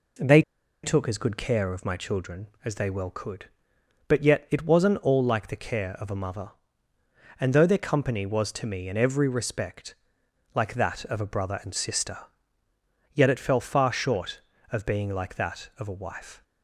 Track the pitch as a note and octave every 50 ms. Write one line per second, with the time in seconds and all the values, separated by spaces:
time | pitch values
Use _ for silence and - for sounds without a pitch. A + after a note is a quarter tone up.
0 | _ _ _ - F#3 B2+ C#3+ D#3+ D#3+ _ _ _ _ _ _ _ - - - D3
1 | - - G#2+ - - A#2 G2+ - - - A#2+ G#2+ G2 F#2 F#2 F#2 - G#2 F2+ F2+
2 | - - A2 F#2+ F2 - F2 F#2 G#2 - _ _ - A#2+ G2+ - G#2+ G2 F#2+ G2
3 | F#2 F2+ - - - A#2+ F#2+ F#2 - - _ _ _ _ _ _ _ _ _ _
4 | _ _ D3+ C#3+ C#3+ D3 D3 - - _ - C#3 D#3+ D#3+ D#3+ F3 F3 G#3 G3+ -
5 | - C3+ C3+ C3+ B2+ B2 A2+ G#2+ - - A2 - - - B2 A2 F#2+ F#2 F#2+ -
6 | A2 G2+ G2+ G2 F#2+ F#2 F2+ G#2 F#2 - _ _ _ _ _ _ _ _ _ _
7 | _ _ _ _ - - - - C#3 C3 B2+ D3 E3 F3 G3+ F#3 - - - D3
8 | C3 - A#2 G#2 G2 G2 G#2+ G#2+ G#2+ - - - - A2+ G2+ F#2 F2+ F#2+ F#2 G#2+
9 | A#2+ C3 C3 C#3+ D3 C3+ B2 B2 A#2 - - - G2+ F2+ - - _ - - _
10 | _ _ _ _ _ _ _ _ _ _ _ B2+ A2+ G2+ - B2 A2 F2 - -
11 | - - A#2 G#2+ G#2 G2+ - G#2 F#2+ F#2 G2 - - G2 F#2+ - - - - -
12 | - - F#2 - - _ _ _ _ _ _ _ _ _ _ _ _ _ _ _
13 | _ _ _ C3+ C3+ B2+ C3 - - - C3+ A#2+ - - - C#3+ C3 B2+ - -
14 | - C3+ A#2 F#2 E2+ - - - _ _ _ _ _ _ - A2 - - G#2+ G#2
15 | G2+ G2+ G2 F#2 F#2 - - - G#2 E2+ - - - - _ - G#2+ G2+ F#2 F#2
16 | G2 E2+ - - - - - - _ _ _ _